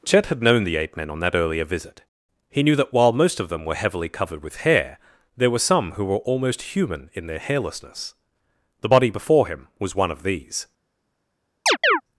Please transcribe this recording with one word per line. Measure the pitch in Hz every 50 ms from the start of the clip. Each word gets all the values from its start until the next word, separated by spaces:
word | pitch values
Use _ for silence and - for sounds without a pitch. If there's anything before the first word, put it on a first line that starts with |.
| -
Chet | - - 196 202
had | - 165 123
known | 117 117 120 117 101
the | 87 80
ape | 78 78 - -
men | 85 78 76
on | 76 78
that | 85 87 85
earlier | 87 82 80 80 80 80
visit: | 78 90 82 - - _ - _ _ _ _ _ _ _ _ _ _
he | - 143 143
knew | 151 151
that | 135 135 -
while | - 120 120 120 113
most | 131 160 180 - -
of | 95 80
them | 85 80 80
were | 80 80
heavily | - 113 101 - 87 85 80
covered | - - 98 - 82 78
with | 73 78 - -
hair | - 156 165 104 67 - - _ _ _ _ _ _ _ _
there | - 127 123
were | 120 117
some | - - 185 170 107 82
who | - 107 101
were | 95 98
almost | 104 - 123 131 131 131 127 - - - - -
human | 196 185 113 82 73 67 - _
in | 98 82
their | 82 80
hairlessness. | 78 - - 143 143 107 78 - - - 65 - - - - _ _ _ _ _ _ _ _ _ _ _ _ _ _
The | -
body | 107 131 127 127 117
before | 101 104 - - 156 147 117
him | 82 82 69 67 _ _
was | _ 101 92 -
one | 95 95 87
of | 78 76 87
these. | 95 95 76 67 - - - - _ _ _ _ _ _ _ _ _ _ _ _ _ _ _ _ _ _ _ _ - - - - - - - _ _ _